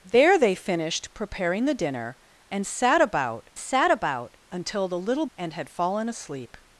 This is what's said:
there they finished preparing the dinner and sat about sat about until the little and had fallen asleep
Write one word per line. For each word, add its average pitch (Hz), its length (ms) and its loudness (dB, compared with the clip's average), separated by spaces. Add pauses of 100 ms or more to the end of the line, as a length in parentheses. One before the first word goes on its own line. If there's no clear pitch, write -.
there 311 340 6
they 220 180 4
finished 170 580 -4
preparing 202 520 -4
the 294 80 2
dinner 131 440 -4 (320)
and 196 160 -4
sat 262 360 2
about 131 560 0
sat 285 340 2
about 139 460 -2 (160)
until 185 360 -4
the 180 120 -2
little 254 260 -2 (100)
and 170 160 -6
had 151 180 -8
fallen 202 380 -2
asleep 139 480 -10 (240)